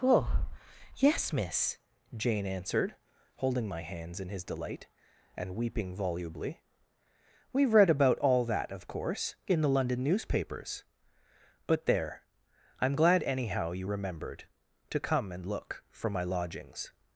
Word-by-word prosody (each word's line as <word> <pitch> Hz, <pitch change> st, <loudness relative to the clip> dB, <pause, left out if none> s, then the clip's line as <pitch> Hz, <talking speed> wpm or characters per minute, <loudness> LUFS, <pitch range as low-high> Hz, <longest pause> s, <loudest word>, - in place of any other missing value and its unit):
"Oh! 255 Hz, 0 st, +4 dB, 0.5 s
yes, 285 Hz, +4 st, +4 dB
miss," -, -, +1 dB, 0.4 s
Jane 110 Hz, -3 st, 0 dB
answered, 95 Hz, -1 st, -1 dB, 0.4 s
holding 125 Hz, -3 st, 0 dB
my 85 Hz, -4 st, -5 dB
hands 85 Hz, +1 st, -7 dB
in 95 Hz, -2 st, -6 dB
his 95 Hz, -3 st, -5 dB
delight -, -, -7 dB, 0.5 s
and 90 Hz, +1 st, -5 dB
weeping 110 Hz, -5 st, -3 dB
volubly. 85 Hz, -4 st, -4 dB, 0.9 s
"We've 270 Hz, -3 st, +4 dB
read 205 Hz, -4 st, +10 dB
about 140 Hz, -5 st, +6 dB
all 130 Hz, -3 st, +5 dB
that, 110 Hz, -3 st, -1 dB
of -, -, -10 dB
course, -, -, -3 dB
in 175 Hz, -4 st, +3 dB
the 150 Hz, -, +3 dB
London 130 Hz, -2 st, +2 dB
newspapers. 180 Hz, +11 st, -1 dB, 0.8 s
But -, -, +2 dB
there, -, -, +1 dB, 0.6 s
I'm 130 Hz, +2 st, +2 dB
glad 170 Hz, +5 st, +6 dB
anyhow 115 Hz, -11 st, -1 dB
you 95 Hz, +1 st, -5 dB
remembered 95 Hz, -4 st, -5 dB, 0.5 s
to -, -, +1 dB
come 95 Hz, -, 0 dB
and 90 Hz, 0 st, -8 dB
look 105 Hz, +2 st, -6 dB
for 115 Hz, -, -4 dB
my 95 Hz, -3 st, -1 dB
lodgings. 90 Hz, -1 st, -5 dB
105 Hz, 135 wpm, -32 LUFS, 90-135 Hz, 0.9 s, read